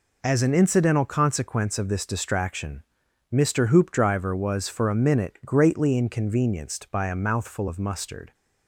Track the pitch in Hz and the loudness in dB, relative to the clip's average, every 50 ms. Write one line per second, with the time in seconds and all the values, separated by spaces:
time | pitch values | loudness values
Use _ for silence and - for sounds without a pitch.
0 | _ _ _ _ - 131 135 123 127 127 139 170 190 185 - 190 165 165 156 147 | _ _ _ _ -2 -2 0 2 2 2 4 4 4 6 4 2 4 4 2 2
1 | 139 - - 147 147 147 - - 127 - - 117 104 104 - - 101 95 101 92 | 0 0 0 0 2 2 0 -2 -6 -2 -2 -2 -2 0 -2 -4 -2 -2 -2 -4
2 | - - 101 90 - - 104 92 92 92 - - - 76 71 69 - _ _ _ | -4 -6 -6 -6 -4 -2 -2 -2 -2 -4 -6 -8 -10 -10 -12 -12 -16 _ _ _
3 | _ _ _ _ _ _ 117 131 147 - - - 123 107 139 180 175 - - - | _ _ _ _ _ _ 0 0 2 2 2 0 2 6 6 4 4 4 0 0
4 | 113 101 101 95 90 95 92 95 98 101 101 101 95 - - - 113 107 104 110 | 2 2 2 0 -2 -4 -4 -2 -2 -2 -2 -2 -4 -6 -4 -2 0 0 2 2
5 | 123 147 151 123 98 - _ - - - 127 139 151 160 - - 151 143 131 123 | 2 2 2 2 0 -4 _ -16 -8 -2 2 4 4 4 4 2 0 0 2 0
6 | 120 113 - 117 107 104 104 123 127 120 101 82 73 - - - - _ - 98 | 0 -2 -2 -4 -4 -2 0 0 0 0 -2 -4 -6 -10 -12 -12 -10 _ -4 -4
7 | 95 92 90 92 98 107 110 117 107 - - - 101 95 87 92 98 101 95 - | -2 -2 -4 -2 -2 -2 -2 -2 -4 -6 -8 -6 -6 -6 -4 -4 -6 -6 -6 -6
8 | - - - - - - _ _ _ _ _ _ _ | -10 -12 -12 -16 -16 -18 _ _ _ _ _ _ _